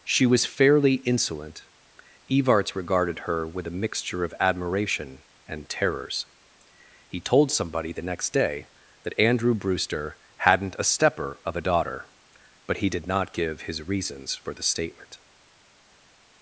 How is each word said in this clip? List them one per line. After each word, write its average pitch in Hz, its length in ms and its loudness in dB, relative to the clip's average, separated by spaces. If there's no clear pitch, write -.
She - 220 2
was 123 200 6
fairly 139 500 4
insolent. 82 720 -4
Evarts 127 460 4
regarded 90 440 0
her 82 280 -2
with 85 200 -6
a 82 40 -6
mixture 90 520 -4
of 85 160 -4
admiration 90 840 0
and 76 220 -10
terrors. - 560 -4
He 90 120 -8
told 139 320 4
somebody 82 400 -2
the 82 100 -6
next 87 300 -4
day 78 360 -2
that - 160 -6
Andrew 117 340 4
Brewster 87 640 -2
hadn't 95 420 4
a - 40 0
stepper 76 600 0
of 82 100 -4
a 87 60 -2
daughter, 78 480 0
but 98 120 -2
he 101 120 0
did 87 160 -4
not 92 280 -2
give 80 280 -2
his 78 260 -8
reasons 73 480 -6
for - 180 -10
the 73 100 -10
statement. - 560 -6